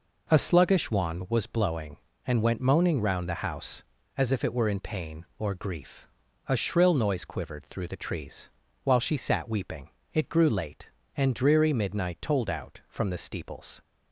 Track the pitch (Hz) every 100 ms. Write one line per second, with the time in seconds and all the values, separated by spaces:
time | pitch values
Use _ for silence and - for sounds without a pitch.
0 | _ _ _ 156 - 175 180 190 - 104
1 | 85 85 92 113 - 117 95 82 78 -
2 | _ _ - 120 113 117 131 151 180 143
3 | 101 92 87 87 92 76 - - _ _
4 | _ - 123 123 127 123 110 98 - 101
5 | 80 80 - _ 107 92 101 82 - -
6 | - _ _ _ - 135 - 170 180 151
7 | 107 92 - - 82 76 - - 87 95
8 | - 85 69 - - _ _ _ - 127
9 | - 147 - 98 80 107 87 73 71 _
10 | _ 156 - 165 160 101 78 - - _
11 | _ - 135 120 135 156 156 131 98 101
12 | 90 85 - 143 107 80 113 - _ -
13 | 104 87 - 87 - 76 - - _ _
14 | _